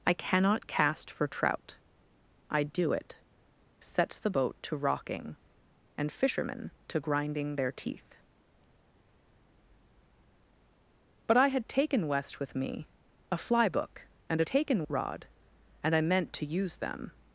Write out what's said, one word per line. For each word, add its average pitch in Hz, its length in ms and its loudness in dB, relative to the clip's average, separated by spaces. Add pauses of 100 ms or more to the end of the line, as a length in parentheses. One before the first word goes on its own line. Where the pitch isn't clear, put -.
I 180 80 6
cannot 196 540 2
cast - 440 0
for - 160 0
trout. - 500 -2 (720)
I 151 140 2
do 147 280 0
it, - 300 -4 (600)
sets - 380 -2
the 208 120 0
boat 135 340 0
to - 140 -4
rocking 139 600 -2 (600)
and 147 140 0
fishermen - 600 -2 (180)
to 160 100 -2
grinding 147 560 -2
their 131 160 0
teeth. - 460 -10 (3000)
But 226 100 6
I 269 120 6
had 262 200 -2
taken 262 380 2
West 139 320 -2
with - 160 -4
me 131 320 -4 (440)
a 170 60 0
fly 233 320 2
book - 380 -4 (220)
and 160 120 0
a 160 60 4
taken 202 420 2
rod, - 380 -4 (560)
and 160 120 4
I 160 80 4
meant 170 320 2
to - 120 -4
use 175 320 -4
them. - 340 -6 (220)